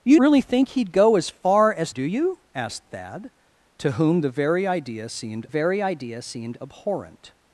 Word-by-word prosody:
"You 280 +5 +8
really 285 -1 +6
think 250 +1 +1
he'd 245 -9 -3
go 210 +3 +6
as 165 - 0
far 210 +4 +4
as 165 - -5
do 130 +3 -7
you?" 310 - -2
asked - - -7
Thad, - - -13 0.5
to 150 -3 -1
whom 160 +3 +2
the 140 - -1
very 155 +8 0
idea 120 -11 -5
seemed 115 0 -9
very 165 +9 -1
idea 130 -11 -5
seemed 120 0 -10
abhorrent. 155 +5 -9
165 Hz, 175 wpm, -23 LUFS, 130-210 Hz, 0.5 s, You